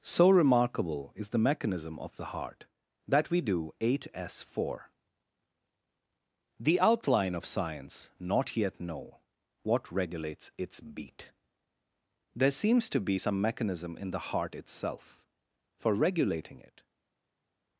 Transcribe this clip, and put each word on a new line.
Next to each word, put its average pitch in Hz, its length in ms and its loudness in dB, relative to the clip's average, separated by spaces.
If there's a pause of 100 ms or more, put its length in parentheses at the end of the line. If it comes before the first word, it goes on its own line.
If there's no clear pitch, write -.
So 180 300 6
remarkable 120 840 4
is 101 140 -8
the - 80 0
mechanism 95 600 0
of - 180 -10
the 92 160 -8
heart, 67 320 -8 (420)
that 139 220 0
we 175 100 2
do 90 400 0
eight 127 360 0
S 90 260 -6
four - 480 -6 (1700)
The 156 200 2
Outline 127 560 4
of 85 100 -4
Science 78 640 -4 (100)
not 98 380 0
yet 101 220 0
know 82 400 -8 (420)
what 117 300 0
regulates 82 680 -4
its - 220 -6
"beat." - 520 -14 (1040)
There 131 140 4
seems 226 400 2
to 131 100 0
be 95 200 0
some 98 240 0
mechanism 92 560 -2
in 95 140 -6
the 87 200 -6
heart 85 240 -4
itself - 680 -8 (520)
for 110 160 0
regulating 113 680 -2
it. - 220 -20 (960)